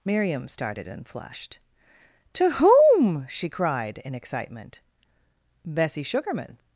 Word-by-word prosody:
Miriam 200 -9 -2
started - - -7
and - - -15
flushed. - - -14 0.7
"To 365 -1 +2
whom?" 305 - +6
she 175 - -6
cried, 135 -11 -4
in 135 -1 -11
excitement. 125 - -11 0.9
"Bessie 160 -2 -2
Sugarman." 260 - -5
170 Hz, 105 wpm, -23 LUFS, -, 0.9 s, whom